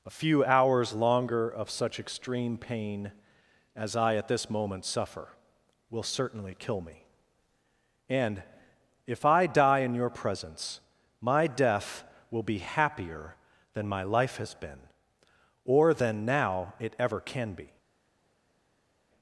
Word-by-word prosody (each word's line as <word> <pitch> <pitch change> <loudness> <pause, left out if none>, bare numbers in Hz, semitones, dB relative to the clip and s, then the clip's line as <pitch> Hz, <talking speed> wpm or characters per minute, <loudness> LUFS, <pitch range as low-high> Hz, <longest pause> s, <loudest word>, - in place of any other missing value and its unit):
A - - -15
few 155 -3 +3
hours 130 -3 +5
longer 115 +1 +2
of - - -7
such - - -3
extreme 120 -2 -5
pain, 105 -3 -7 0.6
as 110 +1 -6
I 115 -1 +3
at 105 - -3
this 120 -2 -1
moment 105 -4 -4
suffer, - - -4 0.6
will 115 -2 -5
certainly 110 -6 -4
kill 95 - -5
me: 80 -2 -18 1.0
and 120 -7 0 0.6
if 120 +4 -6
I 165 +5 +8
die 140 -5 +6
in 130 -2 0
your 120 0 0
presence, 95 -9 -6 0.4
my 145 +7 +4
death 125 -9 0 0.3
will 115 -1 -2
be 110 -1 -3
happier 90 - -2 0.4
than 105 -1 -5
my 100 -1 -3
life 115 +6 +1
has - - -8
been, - - -14 0.9
or 150 +5 +7
than 110 -6 -1
now 100 -8 +1
it 110 -2 -7
ever 125 0 0
can 120 -6 -6
be.' - - -16
115 Hz, 130 wpm, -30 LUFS, 105-130 Hz, 1.0 s, I